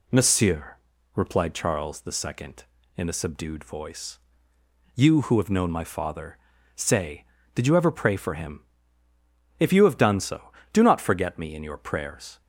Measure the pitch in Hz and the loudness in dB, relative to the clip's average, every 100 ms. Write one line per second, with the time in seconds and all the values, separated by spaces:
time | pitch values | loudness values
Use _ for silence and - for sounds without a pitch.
0 | _ 127 123 - 104 78 - - _ _ | _ 2 4 4 2 0 -8 -20 _ _
1 | _ - 92 98 82 - 87 76 76 73 | _ -4 -2 0 -2 -4 -4 -2 -6 -10
2 | - - - - 76 - _ _ _ - | -10 -8 -8 -10 -16 -18 _ _ _ -8
3 | 85 - 87 73 80 78 - 78 78 85 | -6 -4 -6 -6 -8 -10 -12 -12 -12 -12
4 | - - _ _ _ _ _ _ _ - | -16 -16 _ _ _ _ _ _ _ 4
5 | 143 156 - 113 101 95 90 82 82 - | 4 6 4 0 2 -2 -2 -4 -6 -6
6 | 78 78 78 - _ _ _ - - 113 | -6 -8 -14 -18 _ _ _ -8 0 0
7 | 82 76 _ _ _ - 123 175 165 - | -2 -12 _ _ _ -2 2 4 2 0
8 | 113 98 - 80 76 73 _ _ _ _ | -2 -2 -6 -8 -10 -12 _ _ _ _
9 | _ _ _ _ _ _ 160 190 202 127 | _ _ _ _ _ _ 2 6 6 6
10 | 110 101 - - - - _ 214 233 160 | 2 2 -4 -10 -14 -20 _ 6 6 6
11 | - 92 90 - 80 78 76 71 - 80 | 2 0 -2 -4 -10 -8 -10 -12 -6 -6
12 | 73 73 - - | -6 -12 -20 -20